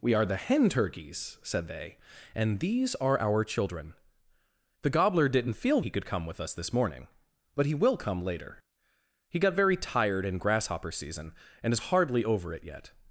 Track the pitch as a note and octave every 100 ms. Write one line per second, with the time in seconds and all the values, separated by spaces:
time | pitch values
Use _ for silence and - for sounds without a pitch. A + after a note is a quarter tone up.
0 | A#2+ A2 G2+ F#2+ - C#4+ A3+ C3 F#2+ -
1 | D2 - - - - F#2+ E2 D#2+ D#2+ -
2 | - - - - A2 G#2 F3+ A#3+ B3+ -
3 | C3 C3 G#2+ G#2+ A2 - G2 E2+ D2+ -
4 | _ _ _ _ _ _ _ _ D3 D#3
5 | G3 F3 C#3 B2+ A#2+ G#2+ B3 C#4+ D#3+ G2
6 | - F#2 E2 - D#2+ - E2+ A#2+ G#2+ C2
7 | C#2+ _ _ _ _ - C#3+ D3 A#3 A#3+
8 | - F2+ F2+ F2 - - _ _ _ _
9 | _ _ _ E3+ F#3+ F3+ G3 F#3 - B2
10 | G#2+ F#2+ F#2+ F#2 G2+ A2 - E2 E2+ -
11 | D2 D#2+ D#2+ - - - A2+ A#2 - F#3
12 | D#3+ B2 A2+ G#2+ F2 D#2+ E2 C#2 - -
13 | -